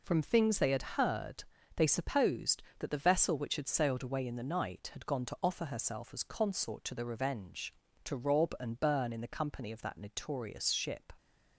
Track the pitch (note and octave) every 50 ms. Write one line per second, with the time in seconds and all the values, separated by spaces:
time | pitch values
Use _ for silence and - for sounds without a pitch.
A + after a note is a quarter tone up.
0 | _ - F3 D#3+ D3+ - - A3+ A3 A3 G#3 - E3 C3+ C3+ C3 - - - -
1 | B3+ F3 A2+ G#2+ G#2 G#2+ - - - - _ _ _ _ - - D#3+ D3+ - -
2 | - - - C#4+ C4 F#3+ B2+ A2 - - - - - - - - - - - C#3
3 | - F3+ F#3 - - - E3 B2+ C#3+ - - - C#3 - - - D#3 C#3+ B2+ B2+
4 | C3 A#2+ C3+ C3+ C3 B2 A#2+ A#2+ A#2 C#3 E3 F3+ B2+ F#2 F#2 - - - - C3+
5 | - - D3 B2+ B2+ - - - - F3+ - - F3 C3+ C3 A2+ - - A2+ A2
6 | A#2 - - - - _ - - A3 G3+ F#3+ - - - G#2+ - _ - B2+ A#2+
7 | A#2+ A#2+ A#2 A#2+ C3 C#3 C3+ G#2+ F#2+ E2+ - - - - _ _ _ _ _ -
8 | - - D3+ B2+ B2 C#3+ C#3+ D3+ E3 D#3+ - - B2+ A2+ A#2 - - D3+ D3 C#3
9 | B2+ A#2 A#2 A2+ A#2 - - - D3+ D3 - - B2 G#2 A2 G#2+ - G#2+ - -
10 | G#2 G#2 _ - - - C#3+ B2+ A#2 G#2 - - - - - - - - - -
11 | _ - - _ _ _ _ _ _ _ _